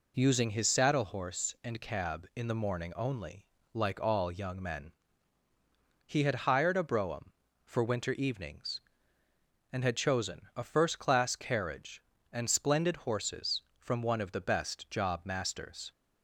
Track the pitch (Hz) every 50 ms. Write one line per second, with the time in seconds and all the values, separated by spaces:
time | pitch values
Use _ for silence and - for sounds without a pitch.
0 | _ _ _ 127 127 139 131 123 117 113 101 113 107 - - - 127 135 147 139
1 | 110 - - 98 90 90 92 - - - - _ - 120 117 107 - - 117 98
2 | 90 82 78 80 85 - _ 127 120 113 113 113 107 101 92 85 82 87 85 -
3 | 113 131 139 117 92 - 90 95 _ _ _ _ _ _ _ 113 110 98 98 -
4 | - 110 110 101 90 87 87 90 98 92 92 95 90 87 80 73 71 82 _ _
5 | _ _ _ _ _ _ _ _ _ _ _ _ _ _ _ _ _ _ _ _
6 | _ _ - 151 143 143 131 117 - 151 131 135 156 175 185 190 175 - 120 110
7 | 98 87 76 - - - _ _ _ _ _ _ _ _ - 127 117 110 123 123
8 | - 131 127 - 135 135 123 95 85 73 73 - - - - - _ _ _ _
9 | _ _ _ _ _ _ _ _ _ _ _ _ _ _ - 127 123 127 113 -
10 | - 151 135 120 104 95 73 - - - _ - 120 - - 151 165 156 - -
11 | - - 135 123 123 123 - - - - 127 110 95 80 69 - - - - -
12 | _ _ _ _ _ _ - 120 120 110 - - - 143 143 156 170 175 170 -
13 | - 131 110 98 - - - - - - - - _ _ _ _ _ - 127 120
14 | 117 117 117 110 104 92 - 101 90 - 110 85 71 - - - - _ - 110
15 | 98 92 87 85 - 95 95 95 95 - - - - - - - - - _ _
16 | _ _ _ _